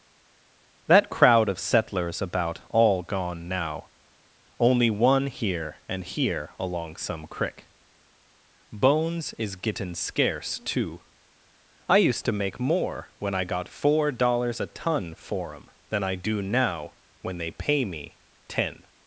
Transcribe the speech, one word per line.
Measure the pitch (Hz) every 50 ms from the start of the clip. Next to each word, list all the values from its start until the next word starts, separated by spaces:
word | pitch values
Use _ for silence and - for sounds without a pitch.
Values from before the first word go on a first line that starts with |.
| _ _ _ _ _ _ _ _ _ _ _ _ _ _ _ _ _
"That | - 165 208 202 -
crowd | - - 147 123 120 117 110 104
of | 95 -
settlers | - - - 117 110 - 104 92 87 85 82 -
about | 98 87 - 92 87 85 85 - - -
all | - 110 117 107 98 92
gone | 87 - 101 98 90 87 87 85 85 87
now, | 92 90 85 80 78 78 - - _ _ _ _ _ _ _ _ _ _ _ _ _ _
only | 123 127 127 123 120 117
one | 107 101 117 127 135 135 139
here | 139 - - 117 98 90 82 80 78 - - _
and | - 98 92 92
here | - - 151 139 104 87 78 73 - -
along | - 95 92 90 85 82 80 78
some | - - - 87 78 78
crick. | - - - 110 - - - - _ _ _ _ _ _ _ _ _ _ _ _ _ _ _ _ _ _ _ _ _
Bones | - 104 127 135 147 156 160 165 170 170 156 - -
is | - 113 101 95
gittin' | 90 - 113 98 - 104 90 87
scarce, | - - - - - 135 104 80 78 - - - -
too. | - - - 131 107 82 80 90 _ _ _ _ _ _ _ _ _ _ _ _ _ _ _ _ _
I | - 170
used | 208 202 143 120 - -
to | 123
make | 107 101 101 98 - -
more | 123 135 165 185 147 95 73 67 - - _
when | _ 107 101 98
I | 92 92
got | 87 90 90 90
four | - - - - 147 151 156 151 147
dollars | 131 110 127 123 123 120 123 120 117 -
a | 104
ton | - - - - 165 160 131 92 82 80
for | - - - 104 95 87 78 73
'em | 73 - - _ _ _ _
than | 110 104 98
I | 95 95
do | 92 90 110 110 104
now | 98 95 107 127 127 104 87 80 76 73 _ _ _ _ _ _
when | - 95 90
they | 87 85 82
pay | - - - - 147 147 123
me | 98 85 78 73 73 _ _ _ _ _ _ _
ten. | - - - 101 82 78 - - _ _ _ _